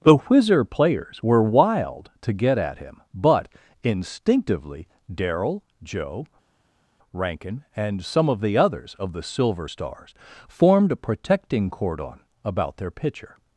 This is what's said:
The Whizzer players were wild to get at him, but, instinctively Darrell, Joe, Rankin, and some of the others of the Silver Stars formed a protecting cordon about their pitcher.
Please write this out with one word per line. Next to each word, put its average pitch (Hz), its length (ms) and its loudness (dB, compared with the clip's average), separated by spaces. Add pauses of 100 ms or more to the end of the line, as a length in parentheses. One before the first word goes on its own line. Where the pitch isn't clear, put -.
The 156 140 8
Whizzer 214 480 2
players 135 560 -2
were 113 220 4
wild 117 640 2 (120)
to - 100 -4
get 117 260 0
at 76 220 -4
him, - 220 -18 (120)
but, 110 360 0 (340)
instinctively 92 1040 -2 (260)
Darrell, 92 500 -4 (200)
Joe, 85 420 -8 (880)
Rankin, 92 500 -8 (100)
and 101 300 -4
some 160 240 0
of 110 140 -2
the 107 160 0
others 160 400 -2
of 95 160 -6
the 85 80 -8
Silver 87 480 -4
Stars - 480 -12 (320)
formed 190 440 4
a 120 40 -2
protecting 113 760 -2
cordon 76 520 -6 (220)
about 90 340 -4
their 92 120 -8
pitcher. - 480 -10 (180)